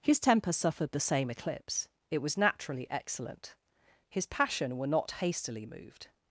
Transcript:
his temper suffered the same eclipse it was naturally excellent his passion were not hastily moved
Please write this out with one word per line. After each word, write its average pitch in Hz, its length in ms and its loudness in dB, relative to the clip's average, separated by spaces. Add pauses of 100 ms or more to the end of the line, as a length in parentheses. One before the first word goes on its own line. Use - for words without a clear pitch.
his 294 180 4
temper 226 320 6
suffered 160 400 0
the 143 80 -2
same 135 300 2
eclipse - 580 -6 (220)
it 156 120 0
was 147 160 -2
naturally 151 520 0
excellent - 640 -6 (540)
his 185 160 -2
passion 139 520 -2
were 135 100 -2
not 151 240 2
hastily 127 540 -4
moved - 420 -16 (220)